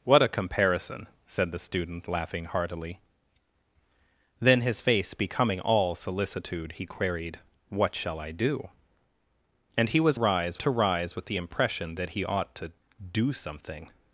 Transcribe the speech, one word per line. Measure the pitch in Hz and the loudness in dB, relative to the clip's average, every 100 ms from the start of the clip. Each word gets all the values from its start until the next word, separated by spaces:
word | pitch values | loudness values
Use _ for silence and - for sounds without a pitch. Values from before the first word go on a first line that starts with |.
"What | - 147 | 8 6
a | 127 | 6
comparison!" | - 92 - 98 87 - - 95 _ _ | 0 -2 2 4 2 -2 -12 -14 _ _
said | - 87 | -2 -2
the | 85 | -2
student, | - 92 85 85 - | -4 -4 -4 -8 -6
laughing | 87 80 87 | -6 -4 -8
heartily. | 85 92 85 85 82 87 _ _ _ _ _ _ _ _ _ _ _ _ _ _ | -4 -4 -2 -6 -10 -12 _ _ _ _ _ _ _ _ _ _ _ _ _ _
Then, | 120 123 | 4 6
his | 120 110 | 4 0
face | - 110 92 | 2 2 0
becoming | - 101 - 120 92 | -4 -4 0 0 0
all | - 110 92 | 2 2 2
solicitude, | 85 - 92 98 92 - 87 80 | -2 -4 -2 -4 -4 -6 -6 -8
he | - | -10
queried, | 92 - 95 85 82 - _ _ _ | -12 -4 -2 -2 -6 -12 _ _ _
"What | 98 98 | 0 0
shall | - - 80 | 0 -6 -6
I | 76 | -8
do?" | 85 123 139 - _ _ _ _ _ _ _ _ _ _ - | -2 -2 -2 -8 _ _ _ _ _ _ _ _ _ _ 0
and | 113 | 2
he | 160 | 4
was | 160 | 4
rise | 131 110 90 87 - | 4 4 4 0 0
to | 147 | 0
rise | 117 101 87 87 | 2 2 2 -2
with | - | -6
the | - 98 | -4 -4
impression | 87 - 127 - 82 | -4 0 0 0 -6
that | 85 90 | -4 -4
he | 104 | -4
ought | 90 98 92 | -2 -2 -2
to | - 85 _ _ _ 92 | -8 -12 _ _ _ -4
do | 110 127 | 0 0
something. | 139 - 76 - 78 82 _ _ | -2 -8 -10 -12 -12 -14 _ _